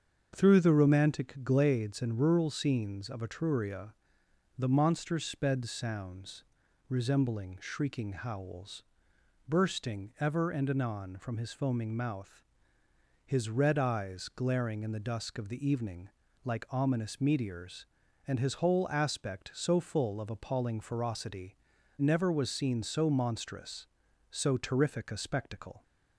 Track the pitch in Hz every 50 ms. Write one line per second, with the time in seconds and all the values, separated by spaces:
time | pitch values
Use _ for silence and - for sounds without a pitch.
0 | _ _ _ _ _ _ - - 185 196 196 190 165 170 156 147 147 143 147 147
1 | 147 147 131 - 135 - - 139 123 123 131 135 147 147 135 117 110 104 101 -
2 | 127 117 113 113 139 160 170 170 165 151 - - - 147 135 120 107 101 98 98
3 | 95 - 131 117 113 110 - - 165 160 147 120 107 101 98 92 95 107 - _
4 | _ _ _ _ _ _ _ _ _ _ _ - 127 127 131 143 151 160 170 -
5 | - - 170 156 - - - _ 151 139 135 131 120 110 - - - 113 110 104
6 | 95 92 90 92 98 - - - _ _ _ _ _ _ _ _ _ _ 131 127
7 | 117 120 139 139 135 123 113 104 95 90 92 95 - - - - 151 135 - -
8 | 110 101 95 82 - 120 107 95 95 92 92 87 98 - - - _ _ _ _
9 | _ _ _ _ _ _ _ _ _ - 147 175 190 175 - - - 127 107 98
10 | 95 107 _ - 147 151 147 170 165 170 175 143 135 135 135 135 127 117 107 101
11 | 98 92 92 95 - - 117 110 117 - - - 143 135 123 120 113 110 110 117
12 | 123 120 104 95 98 - - - _ _ _ _ _ _ _ _ _ _ _ _
13 | _ _ _ _ _ - 139 131 110 110 107 127 143 147 151 147 131 127 117 107
14 | 98 95 92 90 - - _ - 127 127 127 127 123 113 107 107 110 110 110 107
15 | 101 123 117 113 - - _ - 107 98 117 131 143 139 143 131 117 101 87 87
16 | 90 101 _ _ _ _ _ _ _ 127 117 110 - _ - 127 135 135 127 117
17 | 110 104 - - 135 143 151 143 117 98 90 87 90 90 - - - _ _ _
18 | _ _ _ _ _ - 135 117 131 135 - - 170 175 180 185 185 - 147 147
19 | 151 139 - - - 104 95 95 _ - - - - - 175 180 160 - - 160
20 | 127 107 98 107 107 104 113 - - - 135 131 123 120 113 110 - - 123 117
21 | 117 117 110 - - 107 98 95 92 95 _ _ _ _ _ _ _ _ _ -
22 | 139 143 160 170 185 185 165 147 131 - - - 143 131 123 117 104 - - 156
23 | 160 156 143 131 123 120 113 - - - - 92 - - - - - _ _ _
24 | _ _ _ _ _ _ - - - 147 131 117 - - 131 127 151 143 - 117
25 | - - 110 101 - - - 131 - - 107 - - 92 - - _ _ _ _
26 | _ _ _